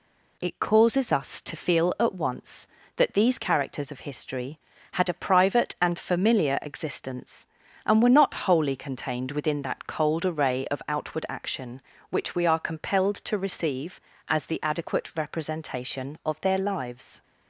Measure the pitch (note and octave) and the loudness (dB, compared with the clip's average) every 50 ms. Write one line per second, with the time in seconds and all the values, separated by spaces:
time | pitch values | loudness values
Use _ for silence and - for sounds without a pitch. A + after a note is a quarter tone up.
0 | _ _ _ _ _ _ _ _ - C#3 _ _ - - G#3+ A3 A3+ A#3 - C4+ | _ _ _ _ _ _ _ _ -8 -8 _ _ 0 4 6 6 6 6 4 2
1 | B3+ - D#3 C#3 C3 - - - _ - - - - - E3+ E3 E3 F3+ - - | 2 2 0 0 2 0 -2 0 _ -4 -8 -2 0 2 4 4 4 2 2 0
2 | A#3+ - - F3+ E3 C3 B2 - _ - - - - _ _ _ - _ _ - | 0 -2 0 -2 -2 -2 -2 -4 _ -6 -6 -6 -6 _ _ _ -20 _ _ 0
3 | - - - G3+ A3 B3 B3 - - - F3 D3 C#3 - - - C#3+ - C#3+ - | 0 2 4 4 4 4 2 0 0 0 0 0 0 -2 -4 -6 -6 -6 -8 -10
4 | - C#3+ C3+ - - - C#3 B2+ B2 C3 D#3 _ _ _ _ - - _ - - | -8 -6 -6 -6 -6 -4 -4 -4 -4 -6 -8 _ _ _ _ -20 -20 _ -2 -2
5 | F3+ - E3+ _ - - F#3+ F3+ F#3 G3 - - - - - _ F3+ F3 F3 - | 0 0 -2 _ 0 4 4 4 4 6 4 2 0 0 0 _ 0 0 0 -2
6 | - - F3+ F3 F#3+ A3 A#3 G#3 E3 C3+ C3+ - - C#3+ - - - D3 - - | -2 0 0 2 4 4 4 4 2 2 0 -2 -4 -8 -8 -6 -6 -6 -6 -6
7 | - C#3 B2+ B2+ - - - - - _ _ _ _ _ - - _ - A3 A3 | -6 -6 -8 -8 -10 -10 -12 -12 -12 _ _ _ _ _ -20 -6 _ 2 4 6
8 | A#3 B3 B3 C#4 - - - - - - F3+ E3 D#3 C#3 C3+ - - C#3+ C3 - | 6 8 8 8 6 6 2 -4 2 4 4 4 4 0 -2 -4 -6 -8 -8 -6
9 | - C#3 B2 B2 B2+ C3 C#3+ D3 - D#3 D3 D3 C3+ C3+ - - - - - - | -4 -4 -4 -4 -4 -4 -4 -2 0 0 0 0 -2 -4 -6 -6 -8 -10 -2 2
10 | D#3 D3+ D#3 E3 E3+ F#3 E3 D3+ C#3+ C3 B2+ C3 C3 - - - - - D3+ D3 | 2 2 2 2 0 -2 0 2 2 2 2 0 -2 -2 -4 -4 -4 -4 -4 -4
11 | - - - D#3+ - - C3 - - - - - C3 A#2+ B2 C3+ _ _ - - | -4 -4 -6 -6 -6 -6 -8 -8 -6 -8 -8 -6 -8 -10 -10 -14 _ _ -20 -20
12 | - _ - D#3+ - - - F3 F3 E3+ D#3+ D#3+ - - E3 D#3 - - G3+ F#3+ | -10 _ -2 -2 -2 0 -2 0 2 2 2 2 0 -6 -6 -6 -4 0 2 2
13 | F#3+ G3+ G3+ - _ - A3 F#3+ F#3 F#3+ - - - D#3 C3 B2+ C#3+ F3+ - - | 2 2 0 -2 _ -4 -2 -2 -2 -2 -2 0 0 -2 -2 -2 -6 -8 -12 -16
14 | _ _ _ _ _ - D#3 D#3 - - E3 - - D3+ D3+ E3+ D#3+ - - E3+ | _ _ _ _ _ -2 -2 -2 0 -2 -4 -2 -2 -2 -2 -2 -2 -2 -2 -2
15 | - - _ E3 D3+ - - E3 D#3 - D#3 D#3+ D#3 - - B2+ B2 - - C3+ | -2 -2 _ -4 -4 -2 -4 -4 -2 -2 -4 -6 -6 -6 -8 -6 -6 -6 -6 -6
16 | B2+ C#3 D3+ - _ D#3 D3+ _ - F#3+ F#3+ F#3+ F#3+ G3+ G3 D#3+ B2+ B2 B2 B2 | -6 -8 -8 -4 _ -4 -4 _ 0 0 2 2 0 -2 -2 -2 -4 -6 -8 -8
17 | - - - - _ _ _ _ _ | -8 -8 -8 -10 _ _ _ _ _